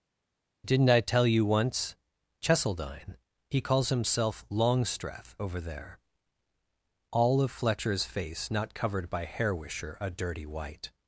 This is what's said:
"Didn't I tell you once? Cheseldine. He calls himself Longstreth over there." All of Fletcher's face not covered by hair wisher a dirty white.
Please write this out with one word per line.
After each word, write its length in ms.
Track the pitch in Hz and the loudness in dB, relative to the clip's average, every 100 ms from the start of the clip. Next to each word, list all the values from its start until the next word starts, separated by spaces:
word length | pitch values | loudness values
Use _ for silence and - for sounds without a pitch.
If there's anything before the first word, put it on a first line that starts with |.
| _ _ _ _ _ _ | _ _ _ _ _ _
"Didn't 240 | - 131 127 | 0 6 8
I 100 | 120 | 6
tell 280 | - 123 120 | 6 4 6
you 180 | 113 | 4
once? 500 | 104 107 110 - - - _ _ _ _ | 4 4 2 -2 -6 -10 _ _ _ _
Cheseldine. 760 | - 165 113 87 71 71 - - _ _ _ | 0 2 2 -2 -6 -10 -14 -16 _ _ _
He 100 | 139 | -4
calls 300 | - 135 127 | 2 0 2
himself 560 | 127 110 - 110 - - | 0 2 0 -2 -4 -6
Longstreth 880 | 104 117 123 - - 73 - - - | 2 4 4 0 -4 -8 -12 -18 -8
over 220 | 101 87 | -6 -6
there." 400 | 82 73 - - _ _ _ _ _ _ _ _ _ _ _ | -6 -10 -12 -18 _ _ _ _ _ _ _ _ _ _ _
All 300 | 117 120 135 | 2 2 2
of 100 | 135 | 0
Fletcher's 540 | - 117 107 113 98 - | 0 -2 0 -2 -2 -2
face 440 | 101 80 82 - | -6 -6 -8 -4
not 240 | 110 113 | -4 -4
covered 360 | - 113 98 87 | -4 -2 -2 -4
by 160 | 87 85 | -6 -6
hair 280 | - 113 | -2 -2
wisher 440 | 90 78 - 78 - | -2 -6 -10 -10 -6
a 100 | 98 | -8
dirty 360 | 85 90 80 76 | -4 -6 -6 -8
white. 480 | 78 76 78 - _ | -8 -8 -10 -16 _